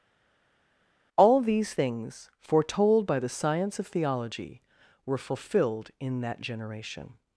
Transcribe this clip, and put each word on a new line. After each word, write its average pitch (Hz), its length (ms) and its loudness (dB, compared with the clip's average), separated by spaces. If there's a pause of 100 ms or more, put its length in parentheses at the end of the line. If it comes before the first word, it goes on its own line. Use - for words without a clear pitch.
(1160)
All 233 240 8
these 220 340 0
things, 123 640 -4
foretold 202 680 2
by 143 120 0
the 127 100 -2
science 165 500 -2
of 190 80 -8
Theology, 123 760 -4 (420)
were 131 140 -4
fulfilled 127 720 -2 (100)
in 131 200 -4
that 120 200 -6
generation. 110 800 -12 (180)